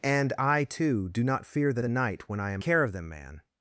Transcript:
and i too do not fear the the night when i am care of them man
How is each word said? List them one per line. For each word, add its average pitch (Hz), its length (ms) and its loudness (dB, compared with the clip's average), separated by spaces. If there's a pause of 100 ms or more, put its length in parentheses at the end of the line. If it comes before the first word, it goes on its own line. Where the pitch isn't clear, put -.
and 139 340 2
i 143 260 2
too 127 460 0
do 113 140 0
not 131 220 0
fear 143 280 0
the 120 100 0
the 120 100 0
night 120 400 -2
when 104 120 -2
i 101 120 -2
am 98 120 -4
care 165 240 2
of 110 80 0
them 87 160 -8
man 76 340 -14 (180)